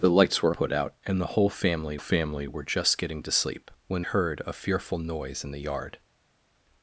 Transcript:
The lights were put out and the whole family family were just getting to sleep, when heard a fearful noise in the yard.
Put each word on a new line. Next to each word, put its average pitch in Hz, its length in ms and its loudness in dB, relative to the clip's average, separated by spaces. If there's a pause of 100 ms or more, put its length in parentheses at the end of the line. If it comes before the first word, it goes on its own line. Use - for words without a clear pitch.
The 92 80 6
lights 90 320 6
were 82 140 4
put 80 240 0
out 71 200 0 (120)
and 92 160 0
the - 140 -4
whole 101 120 4
family 80 500 0
family 76 520 0
were 73 180 -8
just - 340 0
getting 78 240 -4
to 80 100 -4
sleep, - 380 -2 (180)
when 90 140 0
heard 85 460 0
a 82 80 -6
fearful 95 440 -2
noise 78 460 -6
in 71 80 -8
the 71 80 -8
yard. 69 380 -6 (840)